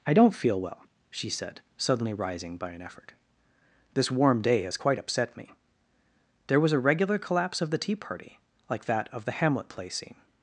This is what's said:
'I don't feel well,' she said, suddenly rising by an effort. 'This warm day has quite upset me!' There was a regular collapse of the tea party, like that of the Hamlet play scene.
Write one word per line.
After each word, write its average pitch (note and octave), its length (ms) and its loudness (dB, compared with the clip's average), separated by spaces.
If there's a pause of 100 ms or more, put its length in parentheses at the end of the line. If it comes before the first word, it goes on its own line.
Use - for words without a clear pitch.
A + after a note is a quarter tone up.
'I D3+ 80 4
don't A3+ 220 8
feel G#2 240 0
well,' - 260 -8 (240)
she - 200 -8
said, - 320 -10 (160)
suddenly A2+ 360 0
rising F2+ 440 -6
by F2 140 -8
an F2 100 -14
effort. - 320 -16 (800)
'This C3 160 0
warm C3 320 4
day A#2 220 4
has F2+ 140 -6
quite C#3 240 0
upset - 360 -4
me!' - 160 -18 (960)
There C#3 140 6
was D#3 120 4
a C#3+ 60 2
regular E3 400 0
collapse F3+ 420 -2
of D#3 100 -2
the D#3+ 60 -2
tea G3+ 180 -4
party, - 440 -14 (300)
like A2+ 160 -4
that A2 260 -2
of A2+ 140 -10
the A#2+ 80 -4
Hamlet C#3 360 0
play F#2 200 -10
scene. - 260 -12 (280)